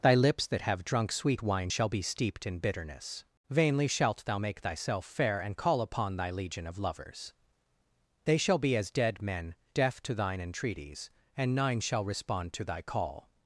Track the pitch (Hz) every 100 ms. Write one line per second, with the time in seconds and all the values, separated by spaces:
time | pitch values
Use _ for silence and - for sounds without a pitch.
0 | 139 127 135 - - - - 92 - 123
1 | 110 - 147 123 107 95 92 - 113 104
2 | - - 113 - 107 90 104 92 80 65
3 | - - - _ _ 139 160 139 143 -
4 | 127 104 - 101 104 - 95 85 - 101
5 | - - 123 101 98 - 170 143 113 -
6 | 101 92 90 90 90 90 82 90 95 76
7 | - - - _ _ _ _ _ _ _
8 | _ _ - 160 - 175 135 117 98 -
9 | 113 104 101 90 82 - _ - 131 -
10 | - 110 98 95 87 - 127 80 71 73
11 | - _ _ - 131 131 135 117 - 117
12 | 101 101 - 98 85 - 98 82 - 110
13 | 78 67 _ _